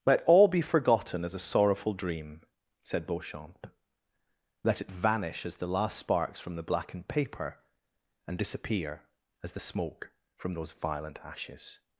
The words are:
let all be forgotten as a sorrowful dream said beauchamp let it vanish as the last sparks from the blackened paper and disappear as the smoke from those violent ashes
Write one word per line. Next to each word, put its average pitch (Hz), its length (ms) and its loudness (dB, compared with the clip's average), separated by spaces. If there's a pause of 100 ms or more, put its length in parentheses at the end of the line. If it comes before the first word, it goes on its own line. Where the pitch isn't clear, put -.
let 135 200 4
all 185 240 10
be 175 140 2
forgotten 113 600 2
as 85 120 -4
a 92 120 0
sorrowful 104 460 4
dream 80 480 -6 (400)
said 85 240 -4
beauchamp 80 640 -8 (960)
let 110 180 2
it - 80 -8
vanish 95 560 -2
as 87 120 -6
the 87 100 -6
last 92 280 0
sparks - 440 0
from 87 160 -8
the 82 80 -6
blackened 87 440 -4
paper - 520 -4 (680)
and 90 100 -6
disappear 82 680 -4 (400)
as 90 80 -8
the - 80 -10
smoke - 520 -6 (260)
from 90 180 -6
those 80 180 -8
violent 76 500 -6
ashes - 580 -12 (180)